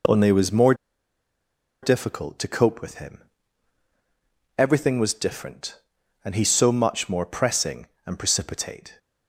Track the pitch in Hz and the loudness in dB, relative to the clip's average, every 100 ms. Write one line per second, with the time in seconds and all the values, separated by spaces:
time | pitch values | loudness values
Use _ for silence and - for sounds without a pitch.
0 | - 107 104 98 92 104 127 131 _ _ | 2 4 4 4 2 4 4 4 _ _
1 | _ _ _ _ _ _ _ _ - 127 | _ _ _ _ _ _ _ _ 0 0
2 | 107 - 73 - - - 113 - - - | -2 -8 -12 -8 -8 2 2 2 -14 -14
3 | 69 - _ _ _ _ _ _ _ _ | -18 -18 _ _ _ _ _ _ _ _
4 | _ _ _ _ _ - 131 147 139 123 | _ _ _ _ _ 0 2 4 2 0
5 | 110 - 95 - 67 - - - _ _ | 0 0 -4 -6 -14 -14 -16 -16 _ _
6 | _ _ 107 92 104 - 123 120 113 - | _ _ -6 -2 0 4 4 4 0 -2
7 | - 90 87 - 123 - - 62 - _ | -6 -4 -6 -2 -2 0 -4 -8 -18 _
8 | - 90 98 - - - - - - - | -12 -6 -2 -4 -4 -10 -10 -12 -20 -20
9 | _ _ | _ _